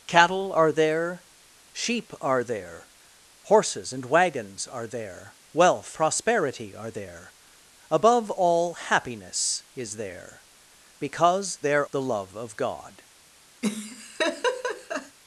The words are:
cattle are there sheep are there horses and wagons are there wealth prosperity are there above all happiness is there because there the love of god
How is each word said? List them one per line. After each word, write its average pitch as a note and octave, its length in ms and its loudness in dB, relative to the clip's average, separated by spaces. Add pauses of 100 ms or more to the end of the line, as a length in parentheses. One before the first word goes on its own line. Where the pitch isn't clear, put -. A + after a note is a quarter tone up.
cattle F#3 460 4
are D#3+ 180 6
there D#3+ 520 0 (480)
sheep - 480 -4
are C3 240 0
there F2+ 460 -8 (540)
horses C3+ 500 2
and C3 120 -8
wagons B2+ 640 0
are A#2 200 -8
there G2+ 480 -12 (180)
wealth D3+ 420 4
prosperity D3 840 0
are A2 160 -10
there F2+ 420 -14 (560)
above G#3+ 400 4
all F3 440 2
happiness - 920 -2 (120)
is G#2+ 200 -8
there F#2+ 480 -12 (560)
because F3 640 0
there D3 300 2
the C#3 100 0
love G2+ 340 -2
of A2+ 200 -12
god G2+ 480 -6 (2250)